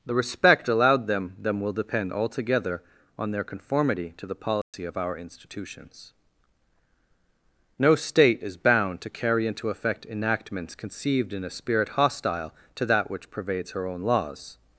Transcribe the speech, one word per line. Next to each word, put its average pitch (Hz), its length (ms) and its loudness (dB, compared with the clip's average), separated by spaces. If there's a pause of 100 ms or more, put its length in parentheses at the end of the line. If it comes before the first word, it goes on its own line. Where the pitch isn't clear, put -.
The 120 100 -2
respect 151 520 4
allowed 123 400 4
them 98 300 -2
them 104 240 -2
will 101 120 -2
depend 104 380 -2
altogether 110 720 -2 (360)
on 107 140 -4
their 104 120 -4
conformity 101 760 -2
to - 100 -12
the 92 100 -6
policy 104 480 -4
of 85 120 -8
our 90 220 -4
institutions. - 960 -16 (1600)
No 147 180 6
State 139 460 4
is 95 140 -8
bound 101 460 2
to - 80 -8
carry 117 360 0
into 110 240 -4
effect - 360 -4
enactments 104 680 -4
conceived 120 580 -2
in 98 120 -6
a 87 60 -8
spirit 110 400 0
hostile 87 640 0 (220)
to 123 100 -2
that 107 240 2
which - 200 -8
pervades 92 420 -4
her 92 140 -4
own 90 160 -6
laws... 92 580 -2 (180)